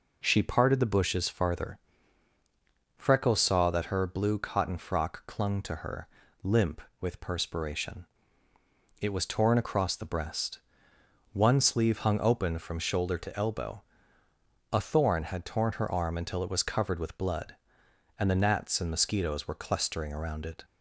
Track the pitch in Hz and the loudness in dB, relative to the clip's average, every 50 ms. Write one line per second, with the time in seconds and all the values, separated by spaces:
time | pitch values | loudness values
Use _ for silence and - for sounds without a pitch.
0 | _ _ _ _ - - - 110 92 - - - 123 131 135 127 123 110 101 98 | _ _ _ _ -2 2 2 2 2 2 4 4 6 6 4 4 2 2 4 2
1 | 90 - - 90 87 - - - 90 90 87 85 82 - - - _ _ _ _ | 2 2 0 -2 -2 -4 -2 0 0 0 0 -2 -4 -8 -8 -14 _ _ _ _
2 | _ _ _ _ _ _ _ _ _ _ _ _ _ _ _ _ _ _ _ _ | _ _ _ _ _ _ _ _ _ _ _ _ _ _ _ _ _ _ _ _
3 | - - 135 131 - 127 110 - - - 98 90 87 87 85 85 85 - 98 95 | 4 4 4 4 4 2 2 2 2 2 4 4 4 4 2 0 -2 0 0 0
4 | 95 90 - 95 101 104 107 101 - - - 101 92 87 90 85 - - 95 82 | 0 0 -2 0 0 0 0 0 -4 -2 0 -2 0 0 -4 -8 -4 -2 0 0
5 | 80 82 - - _ - - - 104 101 101 98 - - 85 - - - - - | 0 -2 -4 -12 _ -12 -4 -4 -2 0 0 -2 -4 -6 -8 -6 -6 -8 -8 -8
6 | - _ _ - - _ _ _ - 95 107 117 98 78 - - - - _ _ | -10 _ _ -20 -20 _ _ _ -2 2 4 4 4 2 -2 -8 -16 -20 _ _
7 | - 90 - _ - - 90 85 - - - 85 80 76 71 - - - - - | -6 -6 -6 _ -6 -6 -4 -4 -4 -4 -4 -4 -4 -4 -4 -6 -8 -8 -10 -12
8 | 85 _ _ _ _ _ _ _ _ _ _ _ _ _ _ _ _ _ _ _ | -16 _ _ _ _ _ _ _ _ _ _ _ _ _ _ _ _ _ _ _
9 | 104 104 98 92 - - - - 107 113 117 120 113 - - 104 95 90 - - | -4 -2 -2 -2 -4 -4 0 2 4 6 4 4 2 0 -2 0 0 0 -2 -6
10 | - 82 - 80 76 78 - - - - - - _ _ _ _ _ _ _ _ | -6 -4 -4 -4 -4 -4 -6 -6 -8 -8 -10 -14 _ _ _ _ _ _ _ _
11 | _ _ _ _ _ _ - 98 104 117 131 139 131 - - 120 113 113 110 - | _ _ _ _ _ _ 0 4 6 6 6 6 4 2 2 4 2 2 2 2
12 | - 113 104 104 - 113 120 - 95 85 82 82 - - 85 85 - - - 90 | 2 2 2 4 4 2 2 2 0 -2 -2 -4 -6 -6 -6 -4 -4 0 0 0
13 | 90 90 90 85 - - - 101 104 113 104 - 58 53 - 101 _ _ _ _ | 0 0 -2 -4 -4 -8 -4 -2 -2 -2 -2 -4 -6 -6 -8 -10 _ _ _ _
14 | _ _ _ _ _ _ _ _ _ _ _ _ _ _ - 107 - - - 156 | _ _ _ _ _ _ _ _ _ _ _ _ _ _ -2 -2 -2 2 2 4
15 | 143 117 90 80 78 - 95 87 - - - 113 110 113 104 - 110 - 92 90 | 4 4 2 0 -2 -2 -6 -6 -6 -4 -2 0 0 0 0 -2 -4 -2 0 0
16 | 85 82 82 85 87 - - 90 92 92 95 90 - - - - 104 - 92 82 | 0 0 -2 -4 -4 -4 -4 -4 -4 -2 -2 -2 -2 0 0 -2 0 0 -2 -2
17 | 82 - - - 95 92 82 80 - - - _ _ _ _ _ _ _ _ _ | -4 -6 -4 -4 -2 -2 -2 -4 -6 -10 -16 _ _ _ _ _ _ _ _ _
18 | _ _ _ - 107 98 92 95 101 104 104 - - - - - 92 82 82 - | _ _ _ 0 2 2 4 4 4 4 2 0 -2 -4 -4 -4 -2 -2 0 -2
19 | - - 110 101 87 78 76 71 - - 78 _ - - 104 95 - - - 85 | 0 0 0 0 0 0 -2 -4 -4 -8 -8 _ -4 -4 -2 -2 -2 -4 -4 -6
20 | 78 73 73 76 80 80 78 78 78 82 82 - - _ _ _ | -6 -4 -6 -6 -6 -6 -6 -6 -8 -8 -10 -12 -18 _ _ _